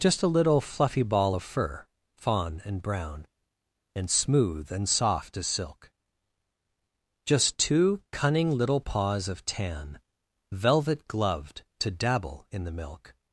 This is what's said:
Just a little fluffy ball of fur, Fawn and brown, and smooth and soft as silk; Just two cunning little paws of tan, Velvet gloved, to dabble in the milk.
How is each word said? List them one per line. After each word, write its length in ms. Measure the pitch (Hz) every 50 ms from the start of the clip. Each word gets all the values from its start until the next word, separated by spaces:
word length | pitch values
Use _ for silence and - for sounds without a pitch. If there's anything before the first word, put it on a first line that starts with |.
Just 220 | - 190 175 - -
a 140 | 175 165
little 240 | 165 165 160 151 143
fluffy 420 | - - - - 147 131 - 135 120
ball 320 | 104 107 101 98 98 92
of 100 | 90 -
fur, 420 | - - 135 - 76 - - - _ _ _ _ _ _
Fawn 460 | _ - 123 110 98 85 82 82 80 -
and 180 | 104 101 92
brown, 440 | - 104 101 95 82 80 76 76 78 _ _ _ _ _ _ _ _ _ _ _ _ _ _
and 160 | 98 92 92
smooth 640 | - - - - 139 143 120 92 80 78 76 -
and 160 | 90 95 101
soft 500 | 95 - - 123 110 92 76 - - -
as 80 | - -
silk; 460 | - - - 92 78 - _ - - _ _ _ _ _ _ _ _ _ _ _ _ _ _ _ _ _ _ _ _ _ _ _ _ _ _ _
Just 320 | - 147 127 - - -
two 440 | - - - 147 160 180 190 202 202 _ _ -
cunning 440 | - - 143 151 160 165 165 147
little 220 | 120 120 127 139 139
paws 480 | - - - 107 98 98 101 101 90
of 180 | 98 90 - _
tan, 540 | - - - 101 90 82 76 73 73 73 - _ _ _ _ _ _ _ _ _ _ 101
Velvet 560 | 95 101 120 143 156 147 151 156 - _ -
gloved, 560 | - 107 107 98 87 73 73 73 - - _ _ _ _
to 120 | - 107
dabble 560 | 92 - 113 120 127 120 92 87 71 - - _
in 140 | - 98 87
the 80 | 85
milk. 420 | 82 82 80 73 76 - _ - _ _ _ _